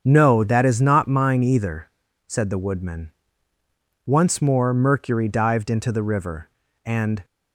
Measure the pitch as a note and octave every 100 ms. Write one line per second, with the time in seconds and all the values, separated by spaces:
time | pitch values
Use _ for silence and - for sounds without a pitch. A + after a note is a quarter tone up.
0 | B2+ D3 D3 A#2 G#2+ A#2+ B2+ A2+ C#3 D3
1 | B2+ C3+ C3+ B2+ B2 C3 G2+ D#2+ - _
2 | _ _ _ - G#2 G2 G2 F#2+ F2+ E2
3 | D#2+ _ _ _ _ _ _ _ _ _
4 | - C#3+ F3 - C#3+ C3 B2 B2+ C3+ C#3
5 | - A#2 A2 A2+ A2 A#2 G#2 A2+ B2+ A2
6 | G#2+ G#2 F2 D#2 - _ _ _ A2+ A2+
7 | G#2+ G#2+ - _ _